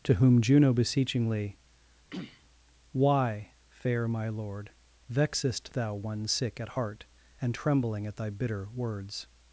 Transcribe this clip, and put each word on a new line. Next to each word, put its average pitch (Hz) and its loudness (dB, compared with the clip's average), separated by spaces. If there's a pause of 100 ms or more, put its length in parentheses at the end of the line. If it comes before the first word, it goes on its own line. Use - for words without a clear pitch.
To 131 4
whom 123 8
Juno 135 6
beseechingly: 113 -2 (1300)
'Why, 131 2 (180)
fair 120 -2
my 113 -2
lord, 107 -8 (360)
vexest 131 -2
thou 113 -2
one 107 -6
sick - -4
at 113 -8
heart 104 -6 (380)
and 120 -2
trembling 117 0
at 104 -8
thy 110 -6
bitter 101 -6
words? 107 -6 (260)